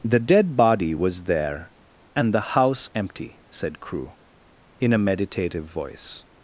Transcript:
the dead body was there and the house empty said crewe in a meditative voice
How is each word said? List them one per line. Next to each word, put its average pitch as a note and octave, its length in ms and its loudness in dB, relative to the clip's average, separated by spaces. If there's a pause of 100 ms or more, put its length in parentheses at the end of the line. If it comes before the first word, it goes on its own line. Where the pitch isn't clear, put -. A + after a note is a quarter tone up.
the A2+ 160 4
dead E3 380 4
body G#2+ 380 4
was F2+ 320 -2
there D2+ 480 -2 (420)
and A#2 180 0
the G#2+ 220 -2
house C3 380 2
empty - 540 -8
said - 320 -8
crewe D2 320 -8 (680)
in A#2+ 140 2
a A2+ 60 4
meditative F#2+ 680 0
voice - 600 -10 (180)